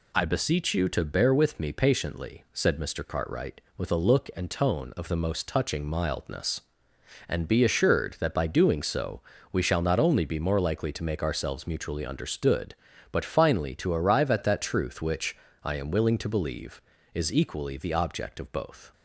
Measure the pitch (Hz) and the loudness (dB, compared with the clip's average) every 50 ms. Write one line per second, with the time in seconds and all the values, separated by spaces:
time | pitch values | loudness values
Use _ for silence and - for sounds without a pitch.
0 | _ _ - 95 90 80 90 85 - - 165 180 - - - 202 - 90 - 87 | _ _ 0 0 2 2 0 -2 0 0 0 0 0 -2 0 0 0 2 2 0
1 | 82 76 - 90 113 131 135 139 156 143 - - 80 73 71 - - 139 131 - | -2 0 2 4 4 4 4 4 2 0 0 -4 -4 -4 0 2 2 2 2 2
2 | - 76 - - 65 58 - - _ _ _ - - 85 76 73 76 - - - | -2 -6 -8 -8 -12 -12 -12 -18 _ _ _ 0 2 2 2 2 -4 -6 -6 -8
3 | 71 - - 71 - - - 60 64 69 _ - _ _ _ - 92 - - 82 | -8 -4 -4 -4 -4 -4 -6 -8 -8 -10 _ -14 _ _ _ -8 -2 0 0 2
4 | 85 101 131 139 - - - - 92 90 - - 139 131 95 73 65 64 - - | 4 4 4 4 2 -4 -8 -8 -8 -8 -2 0 0 0 0 -2 -6 -8 -8 -10
5 | 85 - 90 82 80 82 82 - - - - 131 131 - - 73 73 73 78 85 | -4 -2 -2 -2 0 -2 -2 -4 -8 -2 -2 -2 -2 0 -4 -4 -4 -2 -2 -2
6 | 85 80 67 - - - 50 50 - - - - _ _ _ _ _ _ _ _ | 0 -2 -2 -4 -6 -10 -12 -8 -6 -6 -8 -8 _ _ _ _ _ _ _ _
7 | _ - - - - - - 85 82 76 110 120 123 107 - - - 196 113 69 | _ -20 -20 -20 -8 -4 -2 -2 0 2 4 4 4 4 4 4 4 4 4 4
8 | 53 50 - - 87 82 - - 82 80 82 151 190 160 82 73 71 - - - | 2 -4 -6 -4 -4 -2 0 0 0 2 4 4 4 4 4 0 -2 -4 -4 -4
9 | 53 50 50 - _ - - - - _ - 92 90 - 92 87 87 87 90 101 | -4 -4 -8 -12 _ -20 -20 -20 -16 _ 0 0 2 4 2 4 4 4 4 4
10 | 143 175 160 101 80 76 80 78 80 90 101 101 90 82 80 - - 78 73 - | 4 4 4 2 0 0 -2 -2 0 2 2 2 2 0 0 -2 -4 -6 -4 -4
11 | 87 82 78 - 80 78 76 - - 73 69 - - - 80 78 - - 73 73 | -4 -4 -2 -2 -2 -2 -2 -2 -4 -4 -4 -4 -4 -6 -6 -4 -4 -6 -4 -4
12 | 71 62 69 - 64 - - - - 135 101 60 - - - _ _ - - - | -4 -6 -8 -8 -8 -8 -8 0 2 2 2 2 -2 -10 -14 _ _ -20 -20 -20
13 | - - - 85 - - - 156 165 156 127 87 73 67 65 - - 92 85 82 | -20 -4 -4 -4 -4 0 2 4 4 6 4 2 -2 -4 -8 -6 -4 -2 0 2
14 | 85 95 107 127 151 135 120 107 - 104 104 - - - - 107 71 - - - | 4 4 4 4 4 2 0 0 2 0 0 0 -2 -2 -2 -2 -2 -2 -4 -4
15 | 82 80 80 78 - - - - - _ _ _ - 76 76 71 69 73 80 107 | -2 -2 -2 -2 -4 -8 -8 -10 -20 _ _ _ -6 -6 -4 -4 -4 0 0 2
16 | 113 113 117 110 - 104 110 104 82 71 60 - - - - - _ _ _ _ | 4 4 2 2 0 -2 -2 0 -2 -2 -4 -8 -12 -14 -16 -20 _ _ _ _
17 | _ _ _ 90 82 76 92 143 170 - - 76 71 69 69 67 - 90 78 82 | _ _ _ -2 -2 2 2 2 2 2 -2 -6 -4 -4 -6 -4 -4 -2 0 0
18 | 85 - - - 57 - _ - 71 - - 67 - - - - - - _ _ | 0 0 -4 -8 -8 -8 _ -10 -10 -6 -6 -6 -6 -6 -14 -20 -20 -20 _ _